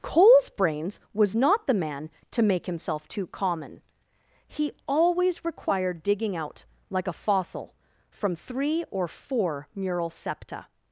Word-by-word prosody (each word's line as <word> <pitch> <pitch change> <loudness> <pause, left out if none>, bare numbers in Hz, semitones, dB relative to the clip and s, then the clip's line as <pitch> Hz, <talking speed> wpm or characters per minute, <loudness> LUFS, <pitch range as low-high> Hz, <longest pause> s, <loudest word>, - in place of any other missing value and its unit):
"Cole's 485 +9 +8
brains" 170 0 -1
was 210 0 +3
not 370 - +3
the 260 - +4
man 155 -5 -3 0.2
to 230 - +1
make 195 -5 +2
himself 160 -3 -3
too 200 - -1
common. 175 -3 -4 0.7
He 300 -1 -3
always 345 +4 +3
required 185 - -2
digging 205 -1 0
out, 155 -2 -7 0.3
like 185 -1 -2
a 185 - -1
fossil, 190 0 -2 0.4
from 200 -4 -2
three 285 - -2
or 185 -3 -1
four 170 - -3
mural 180 -4 -2
septa. - - -6
195 Hz, 135 wpm, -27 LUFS, 170-275 Hz, 0.7 s, Cole's